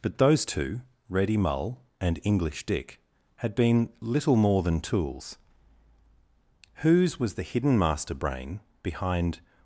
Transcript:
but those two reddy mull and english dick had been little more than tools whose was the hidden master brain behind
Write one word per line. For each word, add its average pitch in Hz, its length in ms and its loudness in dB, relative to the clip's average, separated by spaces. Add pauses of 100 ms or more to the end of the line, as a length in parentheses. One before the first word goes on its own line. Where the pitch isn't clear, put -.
but 92 160 -4
those 143 280 4
two 78 360 -6 (280)
reddy 98 280 0
mull 87 460 -2 (160)
and 85 240 0
english 90 420 0
dick 73 340 -6 (380)
had 113 160 -6
been 117 360 2 (100)
little 127 360 0
more 101 280 4
than 82 180 0
tools 78 560 -6 (1400)
whose 175 440 2
was 113 160 -2
the 92 80 -6
hidden 131 340 0
master 78 380 0
brain 67 460 -6 (220)
behind 87 560 -2 (260)